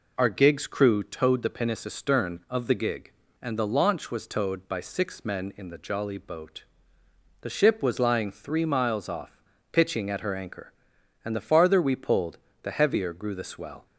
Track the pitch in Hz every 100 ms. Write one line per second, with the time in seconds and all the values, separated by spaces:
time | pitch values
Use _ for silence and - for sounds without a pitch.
0 | _ - 120 98 139 143 - - 131 104
1 | 101 - 131 127 113 - 117 113 104 -
2 | - 135 92 87 _ 127 120 110 107 71
3 | - _ _ _ 127 110 107 127 190 185
4 | - 117 - - 98 95 _ 92 - -
5 | - - 107 98 95 - 92 85 - 101
6 | 104 98 - 82 78 - _ _ _ _
7 | _ _ _ _ 120 - 208 214 135 120
8 | 120 117 107 - - 160 160 143 123 110
9 | - 82 - _ _ _ _ - 160 113
10 | 101 101 107 95 92 - - _ _ _
11 | _ _ 113 110 - 156 180 185 143 127
12 | - 110 85 - _ _ 98 - 151 117
13 | 90 85 104 95 90 - 80 69 _